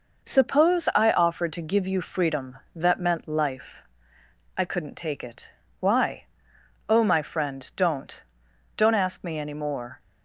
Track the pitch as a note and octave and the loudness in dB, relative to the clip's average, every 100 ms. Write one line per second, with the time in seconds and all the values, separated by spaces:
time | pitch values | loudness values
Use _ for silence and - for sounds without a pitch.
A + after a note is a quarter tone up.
0 | _ _ - B3+ C4 C#4 E4 F4+ - - | _ _ 2 2 4 4 4 4 2 2
1 | A3 - E3+ - E3+ E3 D#3+ G3 F#3 F#3+ | 2 4 2 0 -6 -4 0 0 0 -4
2 | - - E3+ C#3+ C3 C3 _ E3+ F3 - | -4 0 0 0 -6 -16 _ -2 0 2
3 | F3 E3+ - D#3 D3 - - - _ _ | 0 -2 -2 -2 -2 -4 -16 -20 _ _
4 | _ _ _ _ _ - F3+ F#3 D3+ - | _ _ _ _ _ -6 -4 -4 -6 -8
5 | E3 C#3 A#2+ A#2+ - _ _ _ F#3 A#3+ | -8 -6 -8 -10 -14 _ _ _ 0 2
6 | E3+ - - _ _ _ _ _ - A3+ | 0 -6 -18 _ _ _ _ _ 0 2
7 | G#3+ D#3+ D3+ E3 D3 C3+ - - F3+ C#3 | 4 2 0 -4 -4 -6 -12 -2 0 0
8 | C#3 - _ _ _ _ _ - A3 A3 | -8 -18 _ _ _ _ _ 0 2 4
9 | F#3 - F3+ D#3 D3 D3 D3 C#3 A#2+ B2+ | 0 -2 -4 -6 -6 -4 -4 -4 -6 -14
10 | _ _ | _ _